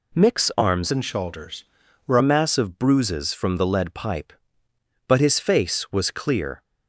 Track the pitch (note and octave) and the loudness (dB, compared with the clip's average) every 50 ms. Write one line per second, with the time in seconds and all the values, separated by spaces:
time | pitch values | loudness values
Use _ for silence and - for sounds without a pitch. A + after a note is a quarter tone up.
0 | _ _ - E3 F#3 A#3 - - - - - - A2+ F#2+ F#2 F2+ F2 - C#3 C3+ | _ _ 0 2 2 2 2 0 -2 -2 0 0 2 2 2 0 0 -2 -2 -2
1 | B2 - - G#2+ F#2 F2 E2 E2 D2+ - - - _ _ _ _ _ _ _ _ | -4 -4 -4 -4 -4 -4 -8 -12 -16 -16 -18 -20 _ _ _ _ _ _ _ _
2 | _ - B2+ A#2+ C3 C#3 D3 D3+ D#3+ D3+ - - A2+ F#2 F2 _ B2+ C3+ C#3 C#3 | _ 2 2 4 4 4 2 2 2 0 0 -2 -2 -2 -4 _ 2 2 4 4
3 | B2 F#2 F2 D2+ D2 - - - - F#2+ F#2 E2+ F#2 F#2 G2 F#2+ F2+ E2+ _ - | 2 0 -2 -4 -6 -8 -6 -4 -2 -2 0 0 0 0 0 0 -2 -4 _ -8
4 | - A2 F2 D2+ - _ - _ _ _ _ _ _ _ _ _ _ _ _ _ | -6 -6 -6 -6 -8 _ -20 _ _ _ _ _ _ _ _ _ _ _ _ _
5 | _ - C3 B2+ D3 D3 - - - - G3 D3 F#2+ - - - - _ - G2 | _ 0 2 4 4 2 2 0 0 2 2 2 2 0 -4 -6 -6 _ -2 -2
6 | F#2 - _ - - D#3 C3+ G2+ D2+ C#2 B1 - _ _ _ _ _ | -2 -2 _ -6 -4 -4 -2 -2 -4 -6 -8 -12 _ _ _ _ _